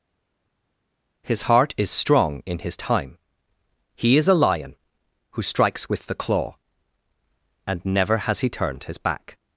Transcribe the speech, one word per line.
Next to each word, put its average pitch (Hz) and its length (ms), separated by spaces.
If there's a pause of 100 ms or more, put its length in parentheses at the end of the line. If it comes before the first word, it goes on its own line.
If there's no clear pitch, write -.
(1200)
His - 240
heart 123 300
is 104 100
strong 87 560
in 87 140
his - 180
time; 76 420 (800)
he 120 220
is 151 100
a 190 80
lion 90 400 (640)
who 107 60
strikes - 460
with - 180
the 95 100
claw, 87 400 (1080)
and 92 200
never 98 420
has 107 140
he 123 80
turned 71 400
his 85 100
back. - 400 (180)